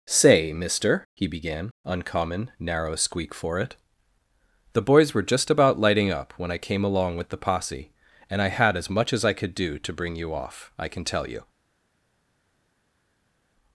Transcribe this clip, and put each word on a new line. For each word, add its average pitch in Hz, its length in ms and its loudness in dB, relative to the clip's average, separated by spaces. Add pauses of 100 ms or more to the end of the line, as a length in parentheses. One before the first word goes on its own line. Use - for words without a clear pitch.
'Say, 82 460 6
mister,' 90 600 -2
he 95 140 -2
began, 80 420 -6 (160)
'uncommon 90 640 -4 (100)
narrow 80 360 -4
squeak - 400 -4
for 85 240 -4
it. - 160 -4 (1000)
The 113 80 2
boys 147 320 6
were - 80 2
just - 300 0
about 139 280 4
lighting 104 300 4
up 76 280 -4
when 87 140 -6
I 87 60 -4
came 98 260 -2
along 92 340 0
with 87 120 -6
the - 80 -6
posse, 87 540 -4 (380)
and 98 120 0
I 98 60 2
had 104 280 4
as 87 140 -6
much 107 240 0
as 110 120 -2
I 104 80 4
could 95 200 -6
do 80 260 -2
to - 140 -8
bring 85 220 -6
you 82 180 -6
off, - 440 -10
I 82 100 -6
can 87 160 -8
tell 82 240 -4
you. 57 160 -12 (2250)